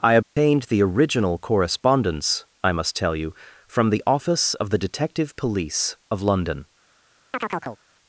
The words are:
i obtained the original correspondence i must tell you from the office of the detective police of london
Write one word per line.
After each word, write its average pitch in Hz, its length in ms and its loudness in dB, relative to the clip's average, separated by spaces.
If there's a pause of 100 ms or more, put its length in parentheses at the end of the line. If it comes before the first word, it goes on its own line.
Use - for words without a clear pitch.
i 117 120 6
obtained 147 480 2
the 107 180 2
original 101 560 2
correspondence 95 1080 0 (180)
i 92 80 4
must 82 240 -2
tell 85 200 -2
you 78 200 -6 (320)
from 113 220 2
the 107 160 0
office 147 480 0
of 104 160 -6
the - 80 0
detective 143 580 -4
police 98 600 -4 (120)
of 98 120 -4
london 87 480 -2 (1400)